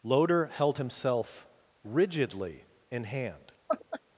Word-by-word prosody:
Loder 160 +7 +5
held 145 -1 +1
himself 125 -4 -2 0.4
rigidly 135 - 0 0.2
in 120 -1 -4
hand. 120 -3 -6
130 Hz, 85 wpm, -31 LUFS, 115-150 Hz, 0.4 s, Loder